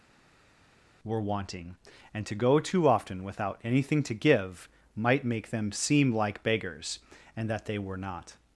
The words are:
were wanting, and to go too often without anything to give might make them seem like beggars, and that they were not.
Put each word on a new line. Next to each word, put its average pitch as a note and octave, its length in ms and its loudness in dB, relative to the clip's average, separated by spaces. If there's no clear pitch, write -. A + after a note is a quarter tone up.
were A2+ 160 -2
wanting, F#2+ 560 -6
and G#2 120 -4
to - 80 -6
go B2 260 6
too D#3+ 280 2
often G2 360 2
without G2 400 -6
anything C#3 400 2
to A#2+ 100 -6
give G2+ 560 2
might B2 280 2
make A2+ 260 -4
them G#2+ 220 -4
seem C#3+ 400 4
like G#2+ 320 -2
beggars, F#2+ 540 -2
and A2 120 -4
that G#2+ 180 -4
they G#2 120 -4
were F#2+ 200 -6
not. F#2 360 -10